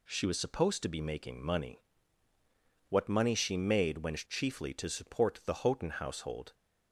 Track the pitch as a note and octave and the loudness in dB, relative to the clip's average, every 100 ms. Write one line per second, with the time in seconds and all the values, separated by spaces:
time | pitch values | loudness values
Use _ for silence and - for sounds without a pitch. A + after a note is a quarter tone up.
0 | - - G2 F2 - - F#3+ - - D#2+ | -6 -2 0 0 -4 2 2 2 -4 -2
1 | D#2 D2+ - - C#2+ F2 C2 - _ _ | -4 -4 -6 -6 0 0 -2 -12 _ _
2 | _ _ _ _ _ _ _ _ _ G2 | _ _ _ _ _ _ _ _ _ 2
3 | - G#2 A#2 A2 - F#2 F#2+ G#2+ E2+ D#2 | 4 4 4 2 0 0 4 4 4 0
4 | D#2+ D2+ - - C3+ - C#2+ C#2 E2 - | -4 -4 -6 -2 -2 -2 -8 -4 -6 -6
5 | - - A2+ - - F2 B2 C3+ E2+ - | -8 2 2 2 -4 2 2 2 -4 -4
6 | C#2 - - A#1+ - _ _ _ _ | -6 -6 -6 -8 -10 _ _ _ _